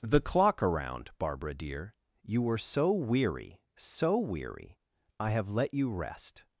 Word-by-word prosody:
"The 120 +5 +5
clock 190 - +4
around, 65 -9 -1
Barbara, 75 - -3
dear. 75 +7 -8 0.3
You 115 +4 0
were 115 -1 +1
so 145 - +2
weary, 130 - 0
so - - +1
weary, - - -5 0.4
I 110 0 -1
have 110 -2 0
let 120 +6 0
you 140 -3 +1
rest." 85 -6 -7
110 Hz, 145 wpm, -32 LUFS, 85-135 Hz, 0.4 s, The